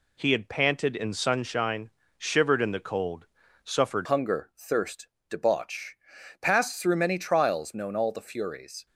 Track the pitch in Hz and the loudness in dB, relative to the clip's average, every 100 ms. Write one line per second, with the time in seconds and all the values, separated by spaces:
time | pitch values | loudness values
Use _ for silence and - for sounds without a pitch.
0 | _ _ 143 123 104 - 139 143 143 120 | _ _ 0 0 0 0 0 2 -2 -2
1 | 107 101 135 127 120 123 113 110 110 _ | -6 -2 0 0 0 -2 0 -2 -8 _
2 | _ _ - 151 143 131 113 98 - 101 | _ _ 0 2 4 4 2 -2 -4 -4
3 | 90 85 _ _ _ _ - - 131 104 | -4 -8 _ _ _ _ -4 0 0 0
4 | 90 139 117 85 - - - 127 92 - | 0 0 2 -2 -4 -20 -2 0 0 -8
5 | - _ _ - 113 80 - - - - | -20 _ _ 0 2 2 -2 -12 -12 -18
6 | _ - - - - 208 240 - 180 170 | _ -20 -20 -4 2 2 2 0 0 2
7 | 175 185 - 165 135 85 78 104 101 104 | 2 0 2 4 4 2 -4 -8 -4 0
8 | 113 107 - 117 98 69 64 - - | 0 -2 -10 -6 -6 -6 -14 -18 -18